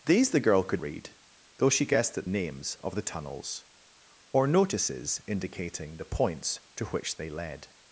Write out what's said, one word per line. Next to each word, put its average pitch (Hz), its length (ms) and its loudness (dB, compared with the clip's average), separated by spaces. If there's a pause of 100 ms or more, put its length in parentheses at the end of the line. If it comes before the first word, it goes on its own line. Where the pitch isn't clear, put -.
These 226 260 6
the 151 80 4
girl 98 240 6
could 95 180 0
read 73 320 -8 (460)
though 131 120 4
she 135 160 2
guessed 120 300 2
that - 120 -4
names 85 560 -4
of 90 120 -4
the 104 60 0
tunnels, 69 640 -8 (640)
or 135 160 4
notices 117 800 0
indicating 87 720 -6
the 80 80 -8
points - 540 -2 (160)
to 113 100 -6
which - 320 -4
they 80 120 -8
led. 78 400 -10 (220)